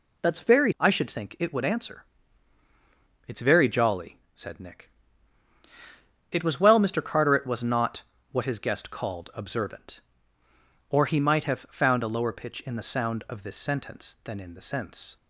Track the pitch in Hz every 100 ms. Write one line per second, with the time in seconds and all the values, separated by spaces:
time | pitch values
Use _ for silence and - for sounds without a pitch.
0 | _ _ 170 165 - 254 277 - 170 -
1 | 143 - 101 - 170 135 135 233 - -
2 | _ _ _ _ _ _ _ _ _ _
3 | _ _ - 113 120 170 127 120 117 95
4 | 85 - _ - - 82 90 - - _
5 | _ _ _ _ _ _ - - - -
6 | _ _ _ 175 165 135 196 226 196 -
7 | - 156 151 139 127 117 120 120 117 -
8 | - _ _ 127 131 110 123 101 - -
9 | 107 87 - - 101 120 123 - - -
10 | _ _ _ _ _ _ _ _ _ 139
11 | 143 151 143 156 143 127 - - 135 123
12 | 113 117 117 - 120 - - 117 - 135
13 | 113 113 - 110 98 - - 143 - -
14 | - - - 104 90 87 - 139 90 -
15 | - -